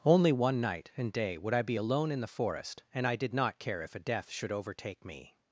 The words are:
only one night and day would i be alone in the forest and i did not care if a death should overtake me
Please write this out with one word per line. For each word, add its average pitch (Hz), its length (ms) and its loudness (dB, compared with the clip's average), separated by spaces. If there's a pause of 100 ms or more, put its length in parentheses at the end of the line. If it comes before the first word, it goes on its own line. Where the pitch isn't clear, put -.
only 170 280 8
one 127 280 2
night 87 380 -4
and 120 160 -2
day 98 240 -2
would 101 160 -4
i 120 80 2
be 117 160 -2
alone 131 360 0
in 135 100 -4
the 110 60 -4
forest - 560 -6 (100)
and 127 120 -2
i 120 120 0
did 117 160 -4
not 123 260 -2
care 95 220 -4
if 80 140 -10
a 104 40 -10
death 104 320 -4
should 104 220 -6
overtake 101 520 -8
me 76 340 -16 (140)